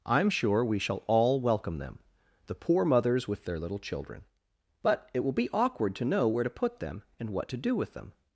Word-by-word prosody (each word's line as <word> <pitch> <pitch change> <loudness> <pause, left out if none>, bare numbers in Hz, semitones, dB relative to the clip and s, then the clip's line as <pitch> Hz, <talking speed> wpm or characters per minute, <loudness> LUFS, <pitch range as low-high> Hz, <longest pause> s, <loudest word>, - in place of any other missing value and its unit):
I'm 205 - +4
sure 115 - +2
we 110 -3 0
shall 100 - -2
all 115 +5 +5
welcome 110 -9 0
them, 65 -2 -10 0.5
the - - -6
poor 175 +2 +2
mothers 125 -3 +3
with 105 -1 -5
their 85 -2 -4
little 85 +5 -5
children. 100 - -8 0.6
But - - +1
it 125 - 0
will 135 +2 0
be 125 -1 0
awkward 225 - +1
to 120 - -3
know 125 -2 +3
where 115 +2 +2
to 125 - -1
put 240 - -3
them 100 - -8 0.2
and 115 -2 -6
what 95 -3 -4
to 130 - -5
do 245 - 0
with - - -3
them. - - -14
120 Hz, 225 wpm, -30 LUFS, 105-130 Hz, 0.6 s, all